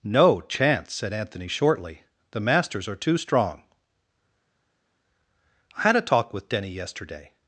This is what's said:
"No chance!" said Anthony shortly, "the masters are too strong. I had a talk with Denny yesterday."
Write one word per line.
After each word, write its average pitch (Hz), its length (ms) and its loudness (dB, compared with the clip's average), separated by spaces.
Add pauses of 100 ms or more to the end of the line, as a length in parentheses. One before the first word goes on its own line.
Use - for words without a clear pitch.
"No 120 380 4
chance!" - 520 -2
said 101 200 -6
Anthony 104 340 -8
shortly, 87 580 -2 (260)
"the 117 80 -6
masters 110 480 0
are 104 80 -8
too 165 240 -2
strong. 101 460 0 (2000)
I - 60 -8
had 226 140 4
a 226 60 2
talk 127 300 0
with 98 160 -10
Denny 98 220 -4
yesterday." 87 640 -14 (140)